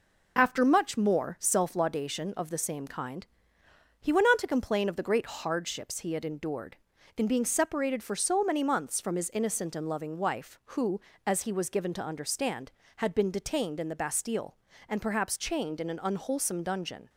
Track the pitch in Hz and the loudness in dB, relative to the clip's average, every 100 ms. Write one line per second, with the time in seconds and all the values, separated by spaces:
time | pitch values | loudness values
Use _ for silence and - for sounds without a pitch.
0 | _ _ _ - 254 - 254 359 - - | _ _ _ 4 4 6 6 6 4 2
1 | 208 175 127 180 - 202 175 180 165 156 | 4 4 2 -2 2 4 2 2 0 0
2 | 143 - 170 190 160 165 - 147 139 - | -4 -4 -4 -4 -4 -4 -4 -4 -6 -8
3 | 127 147 - _ _ _ _ - _ _ | -6 -8 -12 _ _ _ _ -20 _ _
4 | - 320 427 480 - 262 - 208 202 180 | 2 6 6 6 4 0 2 2 2 -2
5 | 185 226 - - 165 170 170 - - - | 2 0 0 -6 -2 -2 -2 -8 -8 -6
6 | 175 160 156 151 160 139 95 - _ _ | -4 -2 -4 -4 -4 -4 -6 -16 _ _
7 | - - 214 254 240 - 330 302 269 254 | -12 -2 2 2 2 2 0 0 0 -2
8 | - 202 - 370 403 302 277 247 139 - | -4 -2 2 2 2 2 2 0 0 -4
9 | 202 175 170 220 220 - 175 156 156 156 | -2 -2 -2 -2 -2 -2 -4 -4 -4 -4
10 | 156 160 190 117 - - - - 226 190 | -6 -2 -2 -2 -8 -20 -8 -2 0 -2
11 | - - - 190 226 190 175 202 180 175 | -6 -6 0 0 0 -2 0 -2 -2 -4
12 | 147 156 147 - 269 127 131 _ _ - | -6 -6 -4 -2 -2 -2 -10 _ _ -4
13 | 220 190 196 190 - 311 190 151 160 156 | 0 2 2 0 -2 0 0 -2 -4 -4
14 | 151 - - 220 - _ _ - - 208 | -2 -2 0 -4 -4 _ _ -20 -6 -4
15 | 214 214 196 - - 330 160 156 165 165 | 0 0 0 -2 -2 -2 -2 -4 -4 -4
16 | 190 196 - 277 - 175 175 190 170 78 | -4 -4 -2 -2 0 -2 -2 -4 -6 -10
17 | - | -16